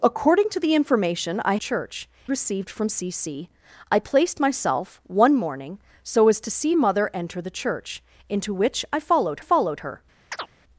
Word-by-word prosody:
According 335 - +4
to 380 - -4
the 325 -3 +1
information 200 - 0
I 195 +1 +2
church 210 - -6 0.2
received 200 -8 -2
from 215 0 -3
C 180 -4 -1
C, 160 -1 -3 0.4
I 205 - +5
placed 280 +10 +1
myself, 275 -8 0
one 235 +9 +5
morning, 155 - -5 0.3
so 220 -1 +5
as 220 0 +4
to 225 - -6
see 305 +9 +3
mother 205 - +2
enter 175 -1 -7
the 185 - -9
church, - - -6 0.2
into 205 0 -4
which 200 +7 0
I 295 - -1
followed 340 +2 0
followed 345 - +1
her. - - -11
215 Hz, 160 wpm, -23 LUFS, 185-280 Hz, 0.4 s, I